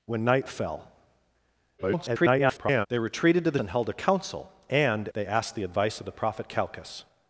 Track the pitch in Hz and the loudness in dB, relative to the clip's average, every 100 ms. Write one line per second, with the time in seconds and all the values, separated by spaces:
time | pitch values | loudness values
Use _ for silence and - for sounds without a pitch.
0 | - 113 117 131 - - 92 76 - _ | -6 0 4 2 0 -6 -6 -6 -12 _
1 | _ _ _ _ _ _ _ _ - 170 | _ _ _ _ _ _ _ _ -2 -2
2 | 131 117 170 131 135 - - 127 101 120 | -2 2 4 6 4 2 2 2 2 -2
3 | 113 - 170 175 165 143 107 123 120 - | -2 2 4 4 2 -2 -2 -2 -2 -2
4 | - 190 - - - - - 139 143 107 | 0 0 -2 -12 -12 -20 -2 2 2 0
5 | 107 110 98 110 - - 92 92 107 - | -4 -6 0 -2 -2 -6 -2 0 0 -2
6 | 95 - 110 - - - 95 - - - | -12 -4 -4 -4 -4 -4 -4 -8 -14 -18
7 | - _ | -20 _